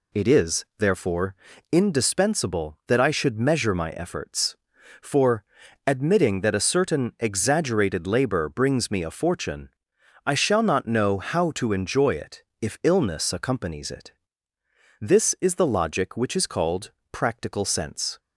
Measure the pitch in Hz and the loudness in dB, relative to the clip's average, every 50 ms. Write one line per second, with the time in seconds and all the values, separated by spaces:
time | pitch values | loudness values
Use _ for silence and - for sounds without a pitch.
0 | _ _ _ 107 95 107 143 131 85 82 - - - _ _ _ 107 101 95 - | _ _ _ -2 2 4 4 4 4 2 -4 -6 -6 _ _ _ 0 0 0 0
1 | - 92 85 85 92 98 - _ - - - - _ _ - 170 202 208 156 131 | -2 -2 -2 0 -2 -4 -6 _ -20 -20 -20 -20 _ _ 2 2 2 4 2 2
2 | 113 - - - 190 214 208 - - 98 85 85 78 76 76 _ _ - 120 120 | 0 0 0 0 0 0 0 -2 -4 -4 -4 -4 -4 -6 -10 _ _ 0 2 2
3 | 127 151 147 - - 143 110 107 117 139 165 151 - 110 92 87 82 80 - - | 4 2 0 0 -2 -2 -2 0 0 0 2 2 0 0 0 0 -4 -6 -6 -10
4 | 87 - - 78 - _ - - - - - _ _ _ _ _ - - - - | -12 -10 -10 -10 -12 _ -4 -4 -4 -4 -4 _ _ _ _ _ -20 -20 -20 -20
5 | - - - 143 135 127 117 104 _ _ _ - - - _ _ _ 135 139 127 | -12 0 2 4 4 4 2 0 _ _ _ -20 -20 -20 _ _ _ -2 -2 0
6 | 135 156 202 214 165 113 98 95 90 110 98 107 - - - 180 185 - 165 143 | 0 2 4 4 4 2 2 2 0 0 0 2 0 2 2 0 0 0 0 -2
7 | 123 113 _ _ 117 110 101 95 - 127 143 165 160 127 113 107 101 98 95 92 | -2 -4 _ _ -4 -2 -2 0 0 2 2 2 0 0 2 2 2 2 0 -2
8 | 80 92 104 127 139 113 95 85 78 76 - - 127 139 139 123 104 - 107 95 | -2 0 0 0 2 2 0 -2 -2 -2 -2 0 0 2 2 0 -2 -2 -4 -4
9 | 82 - - - 151 170 175 - - - 73 71 71 - _ _ _ _ _ _ | -4 -6 -6 -2 -2 -2 -2 -2 -4 -8 -8 -8 -12 -18 _ _ _ _ _ _
10 | _ _ _ - _ 135 143 135 - - 202 220 233 202 151 131 - 110 113 110 | _ _ _ -8 _ -2 0 0 0 2 2 2 4 2 2 0 0 0 0 2
11 | 104 101 98 98 - - 147 170 180 165 - - 127 113 101 95 92 87 - 135 | 2 2 0 -2 -4 -2 0 0 0 0 -2 -2 -2 0 0 -2 -2 0 2 2
12 | 139 131 92 73 - - - - _ _ _ _ - 110 - - - 147 180 196 | 2 2 0 -2 -8 -14 -18 -20 _ _ _ _ -6 -6 -6 0 2 4 4 4
13 | 143 95 80 73 - - - 90 - - 127 123 - 87 78 73 71 - - - | 2 0 -2 -2 -4 -4 -4 -4 -4 -4 -4 -4 -4 -8 -8 -8 -10 -12 -12 -12
14 | - - _ _ _ _ _ _ _ _ _ _ _ _ _ _ _ _ _ _ | -16 -20 _ _ _ _ _ _ _ _ _ _ _ _ _ _ _ _ _ _
15 | 107 104 170 220 - - - _ - 185 180 - 190 147 107 92 82 80 - 95 | 0 4 4 4 4 2 -2 _ -2 -2 0 0 0 2 2 0 0 0 0 -2
16 | 92 _ - 113 120 - - 95 - - - 104 82 82 87 92 - - _ _ | -4 _ -2 -4 -4 -2 -2 -4 -4 -2 -2 -2 0 0 -2 -4 -6 -12 _ _
17 | _ _ - - 139 120 - _ - 107 - 101 98 - - - 82 71 - - | _ _ -6 -2 -2 -2 -2 _ -10 -6 -4 -4 -2 -2 -2 -4 -4 -8 -8 -8
18 | - - - _ _ _ _ | -8 -8 -8 _ _ _ _